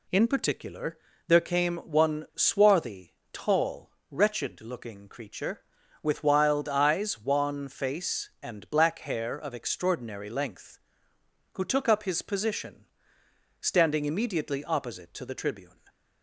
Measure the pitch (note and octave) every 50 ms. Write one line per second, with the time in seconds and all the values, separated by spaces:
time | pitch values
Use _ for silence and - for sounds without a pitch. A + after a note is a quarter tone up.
0 | _ _ - F#3+ A3+ A#3 C#4 B3+ - - C3+ _ - G2+ E2+ F#2 A#2+ D#3+ - _
1 | _ _ _ _ _ - E3 E3+ E3+ - F3 F3 F3 F3 F3 E3 - - D3+ D3+
2 | D#3+ D#3 D3+ D3+ D#3 _ _ - - - - G3+ G#3 G#3+ G3+ E3+ - A#2+ G2+ F#2
3 | F2+ _ _ _ _ _ - - - G#3 G3+ E3 B2+ G2 D2 C#2 - _ _ _
4 | _ _ C#3 C#3 G3+ G#3+ - - D3 - F#2+ - A2 A2+ B2+ A#2 - A#2+ G#2 G2
5 | G2+ G2 - - A2 G2+ - - C#3+ E3 G#3 - _ _ _ _ _ _ _ _
6 | - D3+ D3 - - D3 C#3+ D3 D3+ D3+ D3 D3 C#3+ D3 C#3 C#3 C#3+ D3 D#3 F#3
7 | G#3+ G#3 - A2+ G#2 B2+ C#3 C#3+ C#3+ C#3+ C#3+ C#3+ C#3+ C3+ - - C#3+ C3 C#3 F3
8 | F3+ - - - - - _ _ - B2+ A2 G#2 F2+ _ - D3+ D#3+ E3 - -
9 | - D3 C3 A2+ A2+ A#2 C3 D3 - C#3 A#2 A#2 - - - - F3 F#3 F3+ C3+
10 | A#2+ A2 G#2 G2+ G2+ G#2 A2+ C3+ D3 B2 F#2 - - - - _ _ _ _ _
11 | _ _ _ _ _ _ _ _ _ _ _ - F#3 - - C4 B3+ - A3 G#3+
12 | - G3 E3+ - - - G3+ F#3+ G3+ A3 G3+ - - G#2+ F#2 - _ _ _ _
13 | _ _ _ _ _ _ _ _ _ _ _ _ - - - F3+ E3 D#3 D3 D3+
14 | D3 D3 D#3 F#3+ A#3+ A3+ G3 D#3+ C#3+ - C#3+ C#3 C#3+ - E3 C#3+ - B2+ G2+ F2+
15 | F2 _ _ - C#3 A#2+ C3 - - D3+ A#2 G2+ F#2 E2+ _ _ _ - _ _
16 | _ _ _ _